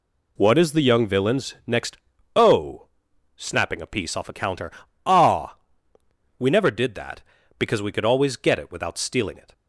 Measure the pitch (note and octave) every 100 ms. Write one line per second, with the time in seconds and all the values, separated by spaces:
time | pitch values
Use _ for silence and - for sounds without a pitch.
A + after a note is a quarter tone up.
0 | _ _ _ - G2+ C3+ E3+ D3+ B2+ A#2
1 | A2 G2 G2+ C3+ - - - A#2 - _
2 | _ _ _ - A3+ A#2 D2 B1 _ _
3 | _ _ _ _ - B2+ G2 E2+ D#2+ A2+
4 | E2 - - - G2+ F2+ E2 - _ _
5 | - F#3 C#3 F2 C#2 - _ _ _ _
6 | _ _ _ _ B2+ F#3+ F3+ A2 B2 F2+
7 | C2+ - _ _ _ _ B2+ A2+ G2+ G#2+
8 | G#2+ C3 C#3 A#2+ D#3+ B2 D2 E2+ E2+ -
9 | - B2+ G2 C#2 _ _